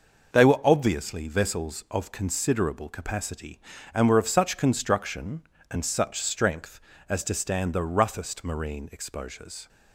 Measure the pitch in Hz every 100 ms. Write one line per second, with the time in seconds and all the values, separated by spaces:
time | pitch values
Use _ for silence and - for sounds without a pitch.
0 | _ _ _ 123 127 139 139 156 120 73
1 | - 87 80 85 101 90 80 71 - 101
2 | - - 95 - - 117 82 67 76 -
3 | - 101 - 87 78 78 - - - -
4 | 113 113 107 - 185 - 139 117 - 101
5 | - - 80 160 _ _ _ 87 - -
6 | 101 - - - 110 80 - - _ -
7 | _ 95 - 98 - 92 92 87 82 90
8 | 110 - 85 - 87 78 76 73 71 -
9 | - 73 64 - - - - _ _